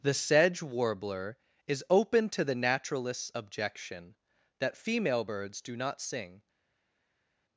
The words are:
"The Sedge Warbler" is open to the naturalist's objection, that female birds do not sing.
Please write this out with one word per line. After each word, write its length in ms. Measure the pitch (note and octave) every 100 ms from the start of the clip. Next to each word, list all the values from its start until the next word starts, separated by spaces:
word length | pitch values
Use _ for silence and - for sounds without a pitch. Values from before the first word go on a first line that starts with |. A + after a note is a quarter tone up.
"The 100 | C#3
Sedge 480 | C#3 - D3+ F3+ F3+
Warbler" 760 | D#3 B2 A#2 G2+ G2+ F#2+ G2 A#2 _ _ -
is 180 | C3+ -
open 400 | F#3 A3+ A#3 A3
to 140 | -
the 120 | C#3+
naturalist's 760 | B2 B2 C3 - C#3 B2 B2 -
objection, 800 | A#2+ G2+ - G#2 - - F2+ F2 - _ _ _ _
that 180 | C3 -
female 480 | - A#3 F3+ A#2+
birds 400 | A2 G#2 G2+ -
do 140 | - A#2+
not 240 | C3+ -
sing. 420 | - C3 F2+ F#2 _ _ _ _ _ _ _ _ _ _ _